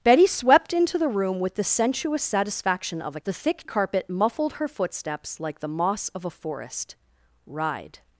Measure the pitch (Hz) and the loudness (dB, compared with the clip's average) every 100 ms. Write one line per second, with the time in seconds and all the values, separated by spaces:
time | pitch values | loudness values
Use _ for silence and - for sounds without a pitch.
0 | 233 262 370 - 247 294 - 339 339 339 | 8 8 6 4 6 6 4 2 2 2
1 | 311 202 190 185 185 - 196 - 233 262 | 0 0 0 0 -2 -2 -2 2 0 0
2 | 311 302 - 196 202 - 190 180 - 165 | -2 -4 -2 -2 -2 -2 -2 -2 -4 -6
3 | 147 147 - 180 302 359 - 214 190 190 | -6 -6 -8 -2 -2 -4 -4 -2 0 -2
4 | - 180 220 - 302 - 302 - 180 - | -2 0 0 2 -4 -2 -8 -2 -4 -4
5 | 156 151 - - 160 - 151 160 180 208 | -8 -8 -10 -8 -8 -6 -6 -2 0 -2
6 | - 190 175 - 156 135 117 - - - | -6 -6 -8 -8 -8 -8 -10 -10 -12 -16
7 | _ _ _ _ - 147 156 123 76 - | _ _ _ _ -12 -4 -4 -4 -10 -20
8 | _ | _